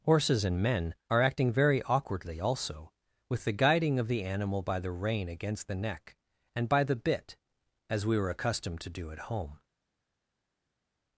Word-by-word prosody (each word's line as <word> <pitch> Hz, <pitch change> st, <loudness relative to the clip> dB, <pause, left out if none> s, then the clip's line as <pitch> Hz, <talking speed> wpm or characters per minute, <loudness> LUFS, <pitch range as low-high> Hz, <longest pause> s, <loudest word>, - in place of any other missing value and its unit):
Horses 150 Hz, -7 st, +5 dB
and 90 Hz, -2 st, 0 dB
men 95 Hz, -8 st, 0 dB
are 115 Hz, +1 st, +5 dB
acting 130 Hz, -1 st, +3 dB
very 135 Hz, +2 st, +5 dB
awkwardly, 90 Hz, -, -1 dB
also, 85 Hz, -8 st, -3 dB, 0.4 s
with 125 Hz, -2 st, -3 dB
the 115 Hz, -, +2 dB
guiding 140 Hz, +5 st, +4 dB
of 120 Hz, -, -1 dB
the 120 Hz, -4 st, -1 dB
animal 100 Hz, +1 st, -2 dB
by 95 Hz, 0 st, -2 dB
the 90 Hz, 0 st, -5 dB
rein 100 Hz, +1 st, -2 dB
against 100 Hz, +5 st, -6 dB
the 100 Hz, -, -4 dB
neck, 95 Hz, -4 st, -6 dB, 0.4 s
and 120 Hz, -1 st, -1 dB
by 140 Hz, 0 st, +6 dB
the 140 Hz, 0 st, +1 dB
bit, 115 Hz, -, -2 dB, 0.5 s
as 105 Hz, -2 st, -1 dB
we 110 Hz, 0 st, +3 dB
were 95 Hz, -3 st, 0 dB
accustomed 85 Hz, -1 st, -3 dB
to 95 Hz, -, -8 dB
do 85 Hz, -2 st, -9 dB
at 80 Hz, -, -12 dB
home. 80 Hz, -8 st, -7 dB
105 Hz, 170 wpm, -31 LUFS, 90-125 Hz, 0.5 s, by